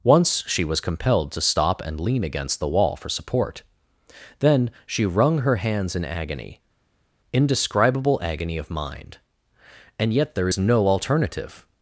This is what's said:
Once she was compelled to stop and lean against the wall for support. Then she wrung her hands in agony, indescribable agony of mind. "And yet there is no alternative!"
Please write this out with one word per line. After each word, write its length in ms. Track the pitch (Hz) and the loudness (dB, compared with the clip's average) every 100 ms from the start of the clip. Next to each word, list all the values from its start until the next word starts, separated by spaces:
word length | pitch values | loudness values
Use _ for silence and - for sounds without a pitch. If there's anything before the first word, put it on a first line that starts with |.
Once 400 | 117 160 170 - - | 8 6 6 -2 -4
she 160 | - | -4
was 160 | 80 78 | -2 -2
compelled 520 | - 82 131 107 78 | -2 -2 2 2 0
to 100 | - | -4
stop 400 | - - 78 95 | -2 0 0 0
and 160 | - 78 | -4 -4
lean 240 | 90 131 | -2 -2
against 360 | 82 71 69 - | -2 -4 -6 -4
the 80 | 73 | 0
wall 280 | 85 90 | 2 2
for 140 | - - | -2 -8
support. 520 | - - 127 110 - _ _ _ _ _ - - _ | -10 -4 -2 -2 -6 _ _ _ _ _ -20 -20 _
Then 320 | 147 139 123 - | 2 4 0 -4
she 200 | - - | -8 -2
wrung 340 | 104 87 139 160 | 0 2 2 2
her 180 | 131 110 | 0 -2
hands 380 | 110 107 92 | -2 -2 -2
in 80 | 90 | -4
agony, 580 | 73 85 78 73 50 - _ _ _ _ _ _ _ | -4 -6 -6 -8 -10 -18 _ _ _ _ _ _ _
indescribable 880 | 127 143 127 - 101 117 131 139 139 | 0 2 2 0 2 2 2 0 0
agony 360 | 82 80 82 82 | -2 -4 -4 -4
of 120 | 76 | -6
mind. 460 | 78 71 69 - - _ _ _ _ - - - - | -6 -6 -10 -16 -20 _ _ _ _ -20 -20 -20 -4
"And 140 | 113 | 0
yet 220 | 117 151 | 0 0
there 160 | - 92 | 0 -2
is 120 | 95 | 0
no 300 | 98 120 98 | 2 4 4
alternative!" 760 | 98 - 151 131 - - - _ _ | 2 0 0 0 -6 -10 -14 _ _